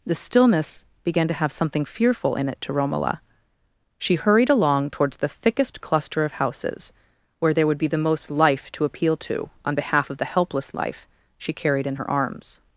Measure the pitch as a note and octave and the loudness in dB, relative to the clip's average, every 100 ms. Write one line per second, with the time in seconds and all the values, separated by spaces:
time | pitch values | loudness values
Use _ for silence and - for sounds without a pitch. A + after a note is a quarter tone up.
0 | - E3 - B3 B3 E3 D3+ - _ _ | -4 -4 2 6 6 4 0 -10 _ _
1 | F3 E3 D#3+ D#3+ D3+ - D#3+ D3+ D3 - | -2 0 0 0 -2 0 -2 -2 -4 0
2 | A#3 B3 C#3+ - C#3 - - C#3+ C#3+ D3 | 0 2 -2 -2 -4 -4 -4 -2 -2 -2
3 | C#2+ - _ _ _ _ _ _ _ _ | -2 -4 _ _ _ _ _ _ _ _
4 | - E3+ G#3+ G#3+ B3+ C#4 D3+ C#3 C#3+ - | -2 0 4 4 6 4 4 2 0 -2
5 | C#3+ - D3 - A3+ - C4+ - - D#3 | -2 0 -6 0 0 0 -2 -4 -2 -2
6 | - - D3+ - C3+ - - - - _ | 0 -2 -2 -2 -4 -2 -6 -6 -14 _
7 | _ _ _ _ D#3+ D#3 D#3 D3 D3+ D#3 | _ _ _ _ 0 2 2 0 -2 0
8 | D#3 D#3 - D3 D#3 C3+ - - D3 - | 0 -2 -4 2 4 2 -6 -4 -4 0
9 | D#3+ D#3+ - - - _ - C#3+ - D3 | 0 0 -4 -6 -6 _ -4 -4 0 0
10 | C#3+ C#3 - F#3 F3 C#3 - - - - | 0 -6 -2 0 0 -4 -6 -6 -6 -6
11 | - _ _ _ - D#3 D3+ C#3 C3+ C3+ | -20 _ _ _ -10 -2 0 0 -2 -6
12 | - C#3+ C3+ - - - _ | -2 -2 -2 -6 -16 -20 _